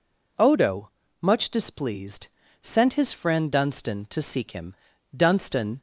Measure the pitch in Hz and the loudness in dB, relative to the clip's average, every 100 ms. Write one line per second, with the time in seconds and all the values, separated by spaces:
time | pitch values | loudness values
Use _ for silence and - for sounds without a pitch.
0 | _ _ _ - 240 294 117 95 101 _ | _ _ _ 4 4 6 2 0 -10 _
1 | _ _ 175 226 - 233 - - 135 98 | _ _ 0 2 0 -4 -6 -6 -6 -6
2 | 98 - - _ _ _ - 220 254 294 | -10 -14 -16 _ _ _ -2 2 2 2
3 | 277 - 170 160 156 139 143 - - 101 | -4 -2 0 0 0 0 0 -4 -6 -6
4 | 104 - - 131 113 92 85 - _ _ | -6 -8 -4 -6 -6 -10 -12 -16 _ _
5 | _ 131 170 190 - 131 104 127 | _ 2 4 4 0 -4 -2 -4